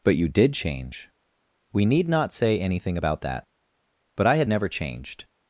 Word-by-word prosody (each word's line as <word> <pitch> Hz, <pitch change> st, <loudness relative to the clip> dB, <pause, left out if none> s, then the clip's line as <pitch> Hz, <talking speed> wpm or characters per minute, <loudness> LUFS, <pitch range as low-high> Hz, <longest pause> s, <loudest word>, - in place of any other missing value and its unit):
"But -, -, +4 dB
you 85 Hz, -, +1 dB
did 135 Hz, -, +4 dB
change." 65 Hz, -, -6 dB, 0.6 s
"We 100 Hz, 0 st, +2 dB
need 165 Hz, -, +2 dB
not 160 Hz, -2 st, +1 dB
say 110 Hz, -3 st, +3 dB
anything 90 Hz, -1 st, -3 dB
about 80 Hz, -3 st, -2 dB
that." 65 Hz, -2 st, -7 dB, 0.7 s
"But -, -, +1 dB
I -, -, +5 dB
had 155 Hz, -5 st, +1 dB
never 105 Hz, -2 st, 0 dB
changed. 65 Hz, -7 st, -8 dB
90 Hz, 175 wpm, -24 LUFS, 75-115 Hz, 0.7 s, I